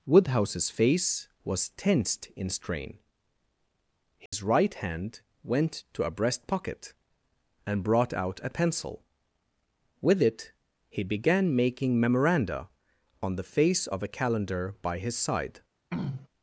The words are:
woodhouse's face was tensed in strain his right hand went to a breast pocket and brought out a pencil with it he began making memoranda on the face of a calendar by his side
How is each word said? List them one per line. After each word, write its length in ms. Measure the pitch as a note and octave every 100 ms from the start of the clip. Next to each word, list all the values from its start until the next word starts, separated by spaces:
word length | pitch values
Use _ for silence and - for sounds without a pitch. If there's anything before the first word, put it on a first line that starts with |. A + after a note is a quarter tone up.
| -
woodhouse's 640 | E3 F3 B2+ G2+ F2+ -
face 560 | - A#2 F3+ - - - _
was 260 | - F#2+ -
tensed 640 | - G3 E3+ F#2+ - -
in 140 | - F#2+
strain 480 | - - D#2+ C#2+ - _ _ _ _ _ _ _ _ _ _ _ _
his 240 | - -
right 320 | G2 B2+ G3+
hand 480 | - F#2 E2 G2+ - _ _
went 400 | - B2+ D#3+ - _
to 80 | -
a 80 | E2+
breast 380 | E2+ A2+ - -
pocket 480 | F#3+ - - - _ _ _ _ _ _ _ -
and 160 | G#2
brought 280 | F#2+ A2+ A#2+
out 280 | G2 F#2 -
a 60 | B2+
pencil 540 | - E3+ D#3+ - - _ _ _ _ _ _ _ _ _ _
with 180 | C#3 F#3+
it 340 | A#2+ - - _ _ _ _
he 140 | -
began 520 | G2 G#2+ C#3 F#3 F#3+
making 440 | B2 B2 B2 C3 A#2+
memoranda 680 | A#2 B2 D3 F3 F2+ C#2 - _ _ _ _ _
on 140 | G2
the 100 | F#2
face 400 | - - D#3+ F#3
of 160 | - F#2+
a 60 | G2+
calendar 680 | - B2+ A2+ F#2+ F#2 F#2 G2+
by 160 | F2 F2
his 180 | A2+
side 460 | - - G#2 C2+ - _ _ _ F3 D3+ C3+ - _